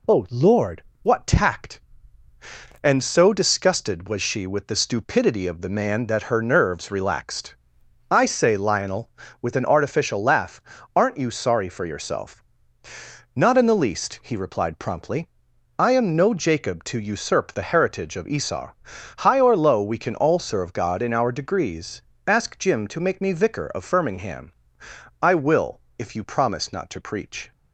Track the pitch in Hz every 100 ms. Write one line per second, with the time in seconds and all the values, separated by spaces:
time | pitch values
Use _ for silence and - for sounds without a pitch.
0 | - 185 98 120 175 240 104 - - _
1 | 202 - - - 196 - - - _ -
2 | - - - _ - - - - 147 135
3 | - - 185 202 170 - 185 175 - 85
4 | 92 104 - 107 92 101 - 107 - 117
5 | - 240 240 110 90 85 90 104 104 107
6 | 110 107 - 117 113 160 104 87 - 98
7 | 95 73 - - - - _ _ _ _
8 | _ 202 254 - 127 101 104 104 98 98
9 | 123 _ - - 120 131 127 151 139 156
10 | 135 104 113 147 87 - - - - -
11 | 254 151 123 - 127 117 92 - 87 71
12 | - - - - _ _ _ _ - -
13 | - - _ - 202 254 233 214 123 78
14 | - - - 107 92 - 87 80 - 95
15 | - 127 170 _ _ _ _ - 202 262
16 | 214 160 196 202 170 156 - 85 - 123
17 | 104 101 - 170 - - 92 170 135 -
18 | 80 95 - 147 - 73 65 _ - -
19 | - - 196 269 254 208 151 113 101 113
20 | 127 - 147 175 - 104 87 104 87 92
21 | 120 117 120 123 139 196 127 80 - -
22 | _ _ - 220 - - 190 127 104 165
23 | 180 185 190 165 220 151 76 - - 180
24 | 147 92 95 65 65 _ _ _ - -
25 | - _ 165 180 139 143 76 - _ -
26 | 113 113 101 - 127 85 - 92 - 92
27 | - 107 - - - _ _